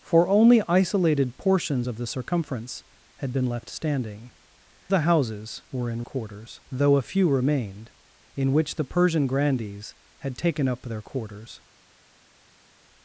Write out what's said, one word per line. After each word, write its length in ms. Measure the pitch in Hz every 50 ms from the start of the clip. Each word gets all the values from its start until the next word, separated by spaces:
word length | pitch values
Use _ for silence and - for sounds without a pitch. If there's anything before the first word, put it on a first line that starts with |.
For 260 | _ - - 165 180
only 360 | 185 196 208 226 233 247 226 -
isolated 680 | - 175 190 190 - - 196 175 165 151 139 135 127 -
portions 500 | - - 190 190 180 - - 143 127 120
of 120 | 127 113 110
the 80 | 120
circumference 760 | - - 135 120 - 175 170 156 - 135 113 113 123 - - _ _ - _ _ _ _ -
had 160 | - 127 123
been 120 | 135 127
left 220 | 123 120 120 - -
standing, 640 | - - - 156 147 135 117 107 104 107 117 123 - _ _ _ _ _ _ _ _ _ _ -
the 100 | 196 170
houses 640 | 147 165 170 160 131 110 110 104 107 110 - - _ _
were 180 | - 127 120 120
in 160 | 113 117
quarters; 580 | 117 - - 135 113 104 104 101 110 - - - _ -
though 240 | 131 127 143 143 143
a 60 | 139
few 260 | 123 - - 196 190
remained, 640 | 156 139 131 123 143 151 139 113 101 95 104 110 - _ _ _ _ _ _ _ _ _
in 180 | 135 135 135 135
which 220 | 156 156 - -
the 100 | - 143
Persian 400 | - - 175 180 175 156 160 143
grandees 720 | 123 131 139 143 147 135 120 113 101 101 101 104 - - _ _ _ _ _
had 180 | - 139 127
taken 320 | - - 170 156 - 143 131
up 140 | 127 - -
their 180 | 120 113 107
quarters. 580 | - - - 131 113 104 104 101 113 - - - _ _ _ _ _ _ _ _ _ _ _ _ _ _ _ _ _ _ _ _ _ _ _ _ _ _ _ _